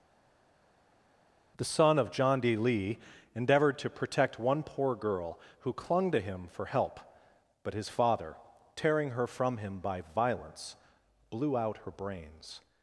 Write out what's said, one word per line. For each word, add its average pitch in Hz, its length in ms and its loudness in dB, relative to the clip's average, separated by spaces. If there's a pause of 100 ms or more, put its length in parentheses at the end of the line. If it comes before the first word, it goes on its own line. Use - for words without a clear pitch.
(1600)
The 123 60 -4
son 156 340 6
of 113 140 2
John 135 300 4
D. 117 160 4
Lee 110 400 0 (360)
endeavored 139 460 4
to 123 100 -6
protect - 480 0
one 131 240 0
poor 135 320 -2
girl 95 460 -4 (200)
who 127 120 -4
clung 180 400 0
to 131 80 2
him 92 280 -6
for - 180 -8
help; 113 340 0 (640)
but 101 100 -6
his 104 140 -6
father, 101 480 0 (400)
tearing 151 360 -2
her 120 140 -2
from 127 320 -2
him 98 220 -8
by 92 220 -4
violence, 110 760 -2 (540)
blew 131 260 -2
out 113 300 -2
her 95 60 -8
brains. 85 720 -12 (200)